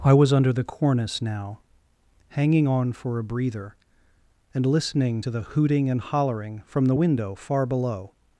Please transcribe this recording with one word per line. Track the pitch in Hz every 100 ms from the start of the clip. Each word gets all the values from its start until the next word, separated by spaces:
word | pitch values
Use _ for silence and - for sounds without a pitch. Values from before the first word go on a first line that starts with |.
I | 139
was | 139 139
under | 139 131
the | 123
cornice | 123 - 147 127 110 -
now, | 117 107 101 107 _ _ _ _ _ _ _
hanging | - 147 160 143
on | 131 123
for | 117 127 117
a |
breather, | 107 120 127 110 101 _ _ _ _ _ _ _ _
and | 135
listening | 131 156 - 147 127 113
to | 123
the | 117
hooting | 107 151 147 143 135
and | 127
hollering | - 147 139 110 107 107 -
from | 143 131
the |
window | 131 170 127 101
far | 98 - 139 127
below. | 131 123 104 98 _ _